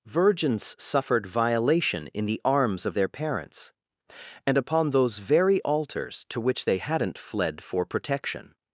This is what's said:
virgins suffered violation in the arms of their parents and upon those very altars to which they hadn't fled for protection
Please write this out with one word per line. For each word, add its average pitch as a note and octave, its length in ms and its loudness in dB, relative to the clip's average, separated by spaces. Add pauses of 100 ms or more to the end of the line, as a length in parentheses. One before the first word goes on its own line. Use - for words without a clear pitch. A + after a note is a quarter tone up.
virgins D#3 720 2
suffered A#2+ 480 0
violation A#2 800 0
in G#2+ 180 -4
the G#2+ 180 -2
arms B2+ 420 2
of G2 120 -2
their G2 140 2
parents C#3 640 -6 (760)
and C3+ 100 4
upon D#3+ 340 2
those B2+ 280 4
very F3 420 2
altars D3 680 -4
to - 120 -6
which B2 260 0
they F#2+ 140 2
hadn't C3 380 -2
fled E2 460 -4
for F2+ 220 -2
protection - 720 -6 (180)